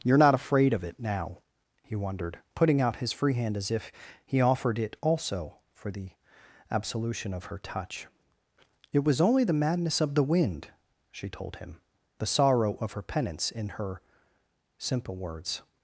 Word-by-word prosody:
"You're 125 +3 +6
not 145 -2 +9
afraid 135 0 +4
of 100 -6 -1
it 85 -1 -9
now!" 100 -5 -5 0.4
he - - -8
wondered, 95 -4 -5 0.2
putting 155 -5 +5
out 120 -3 +2
his 120 -4 -2
free 140 -2 +1
hand 115 -3 -1
as 100 -1 -3
if 115 -1 -3 0.3
he 135 - +2
offered 125 -2 +3
it 110 -1 -3
also 155 - -1 0.2
for 105 - -8
the 95 -2 -10 0.6
absolution 110 -1 -3
of 90 - -9
her - - -7
touch. - - -8 0.9
"It 145 - +4
was 145 -3 +3
only 240 +10 +6
the 160 -10 +2
madness 165 +1 +1
of 150 -3 0
the 145 - +5
wind," 140 - +1 0.4
she - - -9
told - - -10
him, - - -15 0.4
the - - -4
sorrow 120 -4 +4
of 110 -2 -6
her 100 - -6
penance 95 - -2
in 110 -3 -7
her 95 -4 -7 0.8
simple 120 -7 -3
words. 80 -4 -6
115 Hz, 170 wpm, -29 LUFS, 100-140 Hz, 0.9 s, not